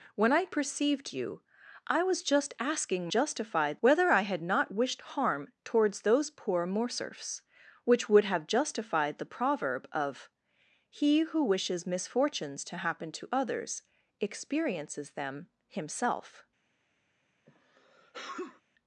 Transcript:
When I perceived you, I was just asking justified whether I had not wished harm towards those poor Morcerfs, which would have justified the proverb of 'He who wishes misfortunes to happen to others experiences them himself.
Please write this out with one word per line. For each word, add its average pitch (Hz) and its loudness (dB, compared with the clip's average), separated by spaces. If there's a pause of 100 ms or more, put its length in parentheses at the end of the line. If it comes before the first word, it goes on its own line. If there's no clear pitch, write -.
(140)
When 226 4
I 330 4
perceived 285 -2
you, 127 -6 (460)
I 330 2
was 370 0
just 285 0
asking 226 -2
justified 165 0
whether 320 6
I 202 4
had 190 -4
not 196 0
wished 240 -2
harm 165 -2 (120)
towards 214 2
those 269 2
poor 175 -2
Morcerfs, - -6 (420)
which 240 4
would 208 8
have 175 -2
justified 190 0
the 147 -8
proverb 208 -2
of 143 -4 (600)
'He 294 4
who 320 0
wishes 185 0
misfortunes 180 -2
to - -10
happen 170 -6
to - -12
others 220 -4 (380)
experiences 202 -6
them 143 -8 (200)
himself. - -6 (2500)